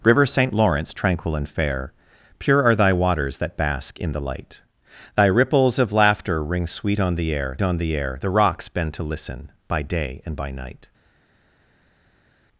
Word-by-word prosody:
River 120 +6 +7
Saint 130 -1 +2
Lawrence, 110 0 +1
tranquil 85 -3 -1
and 70 -1 -4
fair, 70 -3 -3 0.5
Pure 140 0 +4
are 120 -1 +6
thy 100 -2 +5
waters 90 -7 0
that - - -5
bask - - -2
in 80 -4 -4
the 75 - -5
light; 65 -1 -9 0.5
Thy 105 -1 +6
ripples 130 +4 +4
of 125 -6 +1
laughter 105 -6 +3
ring 90 +3 -3
sweet 100 +4 -2
on 90 -3 0
the 80 -2 -2
air 70 -3 -4
on 90 -3 0
the 80 -2 -2
air 65 -3 -4
The 95 - -3
rocks 105 +2 +2
bend 80 -3 -4
to 85 - -6
listen 75 0 -7 0.2
by 75 - -1
day 75 -3 -5
and 80 -3 -8
by 70 -1 -7
night. 65 -1 -13
85 Hz, 175 wpm, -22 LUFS, 75-105 Hz, 0.5 s, River